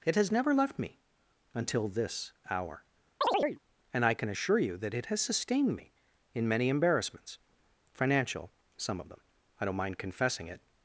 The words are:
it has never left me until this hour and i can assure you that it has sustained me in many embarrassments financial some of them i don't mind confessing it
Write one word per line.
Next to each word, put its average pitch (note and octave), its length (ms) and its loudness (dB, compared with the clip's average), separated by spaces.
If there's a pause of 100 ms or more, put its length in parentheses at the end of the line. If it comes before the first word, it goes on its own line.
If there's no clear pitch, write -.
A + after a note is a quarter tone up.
it D3+ 100 2
has G#3 160 4
never C4 220 4
left C4+ 260 2
me G#2+ 180 -6 (560)
until A2+ 340 0
this G#2 460 -4 (160)
hour F2+ 360 -6 (1080)
and B2 120 2
i A2+ 100 4
can A2 140 -2
assure F#3 320 0
you G2 160 0
that G2+ 180 -6
it A#2+ 120 -6
has G#3+ 140 -4
sustained B3+ 540 0
me - 160 -10 (440)
in A#2 140 0
many A#2 200 2
embarrassments D3 720 0 (540)
financial C3 580 0 (260)
some F#2+ 240 -4
of - 80 -12
them - 140 -18 (380)
i G#2 40 0
don't G2 100 0
mind F#2+ 240 -2
confessing G2 480 -2
it E2 140 -12 (240)